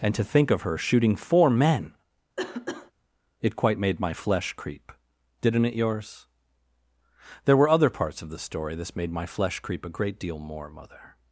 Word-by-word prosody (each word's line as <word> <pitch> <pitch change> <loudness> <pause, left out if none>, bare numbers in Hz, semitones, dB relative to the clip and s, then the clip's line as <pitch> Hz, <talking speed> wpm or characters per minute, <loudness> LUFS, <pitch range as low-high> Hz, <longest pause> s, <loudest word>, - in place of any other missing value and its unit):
And 105 0 0
to 110 - 0
think 145 +7 +3
of - - +2
her 80 - -3
shooting 115 +2 +3
four 170 - +5
men! 135 +2 +2 1.5
It - - -1
quite 110 -2 +2
made 100 -1 -1
my 85 -2 -2
flesh - - -2
creep; - - -12 0.5
didn't 115 +1 +3
it 120 - -5
yours?" 110 - -4 1.2
"There 140 -1 +7
were 145 +2 +6
other 155 -4 +6
parts - - -5
of 80 - -12
the 80 - -11
story 80 0 -6
this 85 +1 -9
made 85 -1 -4
my 85 0 -5
flesh - - -3
creep - - -7
a 85 - -11
great 100 -1 -4
deal 85 -4 -7
more, 75 -1 -11
mother." 75 +1 -20
105 Hz, 180 wpm, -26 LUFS, 85-120 Hz, 1.5 s, There